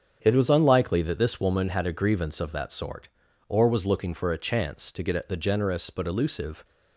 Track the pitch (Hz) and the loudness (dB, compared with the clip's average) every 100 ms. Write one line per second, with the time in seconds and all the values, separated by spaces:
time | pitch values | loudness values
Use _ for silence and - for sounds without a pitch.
0 | _ _ 110 127 123 151 147 127 123 87 | _ _ 4 4 4 4 6 4 4 0
1 | 82 82 120 - 95 95 95 90 87 82 | 0 0 -2 0 0 0 -2 -2 -4 -2
2 | 101 104 80 - 76 73 67 - 69 - | 0 0 -2 -4 -6 -6 -6 -6 -8 -10
3 | - _ _ _ _ 104 117 113 98 98 | -16 _ _ _ _ 2 4 4 0 0
4 | 90 82 90 80 - 117 78 - - - | -2 -4 -4 -2 -2 -2 -2 -6 -10 -6
5 | 87 87 - 90 95 104 101 87 - - | -2 -4 -4 -4 0 0 0 -2 -4 -6
6 | 85 98 143 - 78 78 - _ _ | -4 -2 -2 -2 -6 -10 -18 _ _